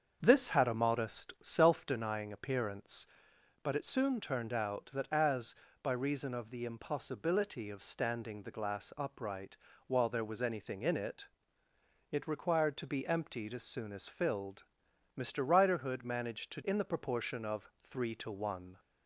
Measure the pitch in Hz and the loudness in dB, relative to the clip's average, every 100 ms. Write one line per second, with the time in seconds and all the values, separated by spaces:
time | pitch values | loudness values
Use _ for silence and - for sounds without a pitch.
0 | _ _ 156 135 - 156 123 113 117 117 | _ _ 8 8 8 4 4 4 4 4
1 | 110 - - - - - 165 160 - 120 | 0 -4 -8 -4 2 8 8 6 -2 -2
2 | 110 107 104 101 - 131 110 101 - - | 0 -2 -4 -8 -2 0 0 -4 -6 -6
3 | - - _ _ _ _ 147 139 - 262 | -6 -12 _ _ _ _ -2 -2 0 0
4 | 190 202 - 127 113 117 104 101 - 135 | 2 0 -2 -2 0 -2 0 -4 -4 -6
5 | - 151 156 131 - - - _ 139 123 | 0 4 4 2 -2 -6 -20 _ -2 0
6 | 139 143 139 123 113 123 120 113 - 143 | 0 0 -2 -4 -6 -6 -6 -6 -6 -6
7 | - 120 165 185 208 135 104 101 - - | -4 -2 0 2 0 -4 -6 -6 -8 -2
8 | 117 120 113 104 101 110 104 104 - - | 0 0 -6 -8 -8 -4 -2 -2 -4 -6
9 | 139 - 110 95 98 - - - - 127 | -8 -6 -6 -6 -10 -16 -20 -20 0 2
10 | 117 117 110 104 120 110 - 98 131 143 | 4 0 -2 -2 -2 -2 -6 -2 0 0
11 | 104 - - _ _ _ _ _ _ _ | -4 -8 -16 _ _ _ _ _ _ _
12 | _ 147 147 151 180 160 156 143 135 139 | _ -4 -2 -4 2 4 2 0 -4 -4
13 | 135 165 - 120 107 120 - - 107 101 | 0 -2 -2 -6 -6 -6 -6 -6 -6 -6
14 | - - 170 104 98 98 - _ _ _ | -8 -2 -2 0 -4 -12 -20 _ _ _
15 | _ - 123 - 131 180 190 170 131 127 | _ -8 -6 -2 4 6 6 2 -2 -6
16 | 120 120 120 110 - - 156 208 185 165 | -2 -2 -2 -6 -8 -8 -2 -2 -2 -4
17 | - 120 - 123 110 107 - _ - 131 | -2 -2 -2 -4 -4 -4 -6 _ -10 -4
18 | 120 113 - 98 104 92 90 92 _ _ | -2 -2 -8 -4 -4 -4 -8 -18 _ _